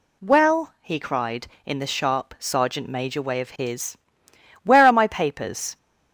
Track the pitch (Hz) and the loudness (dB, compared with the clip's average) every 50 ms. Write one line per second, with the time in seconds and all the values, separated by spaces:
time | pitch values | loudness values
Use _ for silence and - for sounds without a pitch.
0 | _ _ _ _ 190 190 269 302 311 311 320 330 320 - _ _ _ - 165 147 | _ _ _ _ 2 4 6 6 6 4 2 0 -4 -8 _ _ _ -8 -8 -6
1 | - - 143 127 120 113 117 110 - - _ _ _ - 143 139 139 135 - - | -4 -4 -4 -2 -2 -4 -6 -8 -10 -14 _ _ _ -8 -6 -6 -6 -6 -6 -2
2 | 147 135 131 135 - _ - _ - - - 135 127 123 - 151 127 - 131 127 | -2 -2 -2 -2 -4 _ -18 _ -8 -4 -2 0 0 0 -4 -8 -10 -8 -8 -6
3 | 127 135 - 151 135 135 127 127 127 - - - 131 120 120 123 - - - _ | -6 -6 -6 -6 -6 -4 -4 -6 -6 -8 -8 -6 -6 -6 -6 -6 -8 -10 -12 _
4 | _ _ _ _ _ _ _ _ _ _ - - _ 185 254 277 277 262 240 226 | _ _ _ _ _ _ _ _ _ _ -20 -12 _ 6 6 8 8 8 6 4
5 | 220 214 - - 165 147 - - 117 98 - - - - - _ _ _ _ _ | 2 0 0 -4 -4 -4 -4 -6 -10 -10 -8 -8 -10 -10 -12 _ _ _ _ _
6 | _ _ | _ _